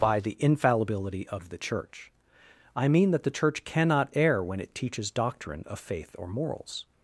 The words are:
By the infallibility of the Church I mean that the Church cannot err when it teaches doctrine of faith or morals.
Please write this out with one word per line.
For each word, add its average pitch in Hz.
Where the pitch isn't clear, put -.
By 110
the 104
infallibility 110
of 87
the 85
Church -
I 131
mean 180
that 156
the 139
Church -
cannot 156
err 147
when 95
it -
teaches 113
doctrine 110
of 98
faith -
or 92
morals. 127